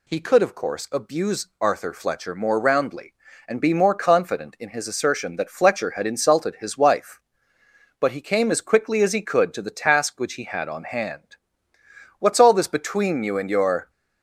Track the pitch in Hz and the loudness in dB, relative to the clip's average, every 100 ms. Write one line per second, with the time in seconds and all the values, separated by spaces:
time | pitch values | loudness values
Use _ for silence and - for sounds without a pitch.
0 | _ 160 - 247 165 - 78 73 - 143 | _ -8 2 4 4 -4 -6 -6 -6 -8
1 | 113 147 202 190 - _ 107 92 90 - | -6 -4 -2 -4 -8 _ -2 0 -6 -6
2 | 92 80 92 90 110 110 127 139 135 117 | -6 -6 -8 -6 -2 0 2 2 -2 -10
3 | - _ - - - 120 147 165 190 196 | -18 _ -20 -20 -12 -2 0 2 2 2
4 | - 175 180 85 76 _ 107 117 107 - | 4 2 2 -6 -8 _ -12 -10 -8 -2
5 | - - 92 87 95 - 185 190 95 - | -2 -2 -6 -6 -8 2 2 2 -6 -2
6 | 104 120 - 156 107 - 107 127 143 117 | -4 0 2 2 0 -8 -12 2 2 2
7 | - - _ _ _ _ _ _ _ _ | -4 -20 _ _ _ _ _ _ _ _
8 | 135 135 - 208 226 165 - 220 220 220 | -4 -4 -2 0 0 -2 2 2 2 0
9 | 202 208 - 131 95 - 104 - 156 147 | 2 0 0 0 0 -2 -10 -4 2 2
10 | - - 120 - 120 95 78 78 80 120 | 0 -6 -8 -8 -10 -8 -8 -10 -8 -6
11 | 104 73 _ - _ _ _ _ _ - | -6 -10 _ -20 _ _ _ _ _ -20
12 | - _ 202 202 240 196 - 147 - 202 | -20 _ 0 6 6 6 0 -4 -4 -4
13 | 196 147 107 98 95 101 95 90 - _ | -2 -2 -2 -2 0 0 2 0 -6 _
14 | _ _ | _ _